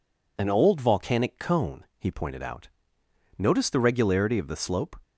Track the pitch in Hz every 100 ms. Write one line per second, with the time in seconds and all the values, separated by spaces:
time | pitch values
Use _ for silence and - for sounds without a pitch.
0 | _ _ _ - 101 101 175 170 120 101
1 | - 120 123 _ - 170 87 131 - _
2 | 90 - 73 65 64 60 - _ _ _
3 | _ _ _ - 98 208 254 139 120 123
4 | 107 92 104 113 71 78 - 90 143 -
5 | _